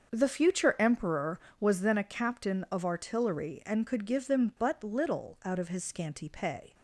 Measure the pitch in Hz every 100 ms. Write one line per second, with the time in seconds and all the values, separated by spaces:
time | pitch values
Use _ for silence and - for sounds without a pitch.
0 | _ 226 269 - 330 - 311 - 220 240
1 | 180 156 151 175 - _ 208 185 202 208
2 | 202 - 240 247 202 190 - 190 175 175
3 | - 233 233 156 156 - - 220 233 247
4 | 202 262 262 269 233 - 240 320 214 226
5 | 311 151 113 - 190 185 170 180 - -
6 | 160 147 151 - 175 135 - _